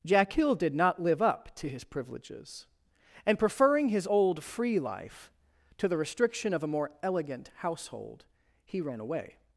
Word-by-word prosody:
Jack 195 +2 +5
Hill 300 -5 +4
did 165 -8 0
not 180 +3 +3
live 170 +3 +2
up 225 - +1
to - - -7
his - - -10
privileges, - - -11 0.6
and, 215 0 +4
preferring 270 +6 +4
his 205 -3 0
old 190 -6 +3
free 230 +1 -1
life - - -9 0.5
to 200 - +1
the 175 - 0
restriction 225 +6 0
of 160 - -1
a 155 - -3
more 150 -1 -2
elegant 165 -9 -4
household, 170 -2 -8 0.4
he 190 - -6
ran 140 -9 -6
away. 110 - -7
185 Hz, 165 wpm, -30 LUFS, 160-220 Hz, 0.6 s, Jack